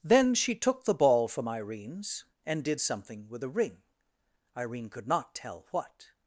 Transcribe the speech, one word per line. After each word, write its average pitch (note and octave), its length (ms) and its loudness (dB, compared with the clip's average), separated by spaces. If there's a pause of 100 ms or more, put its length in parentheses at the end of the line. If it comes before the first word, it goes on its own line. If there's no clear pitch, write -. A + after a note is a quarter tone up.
Then B3+ 300 6
she A#3 220 0
took - 300 -2
the G#3 80 2
ball A#2+ 340 6
from A#2 200 -4
Irene's, A2+ 760 -8 (200)
and D#3 180 -2
did D3+ 180 0
something G#2+ 480 -4
with A#2 160 -8
a C3 60 -6
ring E3 320 -2 (760)
Irene A#2+ 340 -8
could A2+ 180 -12
not D#3 280 -2
tell F2+ 380 -12
what. - 360 -8 (200)